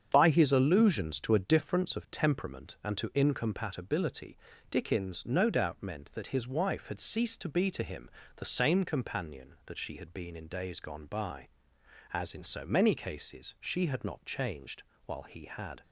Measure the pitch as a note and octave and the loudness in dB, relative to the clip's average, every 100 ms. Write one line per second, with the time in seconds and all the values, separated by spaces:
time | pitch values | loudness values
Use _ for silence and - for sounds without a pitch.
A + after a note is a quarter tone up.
0 | _ C#3 E3 D3 C#3+ C3+ C3+ F#3+ A3+ B2 | _ 8 8 8 6 6 6 6 6 4
1 | D#2+ - - G#2+ F#2 D#3 - F3+ F3+ - | -2 -4 2 2 6 2 4 -2 0 -6
2 | - - D3+ C#3 - C2+ D#2 - G#2 G#2 | -6 0 2 2 -4 -10 -14 -8 -4 -2
3 | A2 C#3 C#3+ C3+ A2+ G2+ G#2+ G#2 F#2+ D#3+ | 0 2 2 2 -4 -2 -6 -6 -4 -2
4 | E3+ - - - - - - C4 - G#2+ | -2 -4 -14 -18 -20 -20 -2 -2 2 0
5 | F#2+ F2+ - C3+ A3+ D#3+ F2+ - G2 D2+ | 0 -6 0 2 2 2 0 -2 -8 -8
6 | - - G2+ C3 A#2+ C3+ F#3+ G#2 - G2+ | -10 -10 -2 -2 -2 -2 -2 -2 -6 -6
7 | - - A#2+ - - F3 G3 - G2+ D#2 | -2 0 0 -2 -2 0 0 -2 -6 -6
8 | A#1+ - - - - - B2+ F#3 F3+ C#3+ | -12 -20 -20 -8 0 4 4 4 2 -2
9 | - G2+ E2 C2+ C2 - - - - D2+ | -2 -4 -6 -10 -16 -20 -14 -10 -8 -10
10 | E2+ - F2 E2 D#2+ F#2 F#2 F2 - D2+ | -10 -8 -8 -10 -8 -6 -6 -6 -8 -10
11 | D2+ G#2+ G2 C#2+ - _ _ _ _ - | -6 -4 -4 -6 -14 _ _ _ _ -20
12 | - F2 F2+ D#2 - - C#2+ C3 A3+ D3+ | -6 -4 -4 -6 -8 -8 0 4 4 2
13 | - D2+ - C2 - - - - E3+ C3 | -6 -8 -10 -12 -16 -12 -6 -2 -2 -2
14 | G2+ - - - B2 D2+ C2+ - - _ | -6 -8 -10 -6 -4 -6 -10 -14 -16 _
15 | - D2+ - E2 D2+ - F#2 C2+ - | -10 -10 -10 -16 -12 -10 -10 -12 -16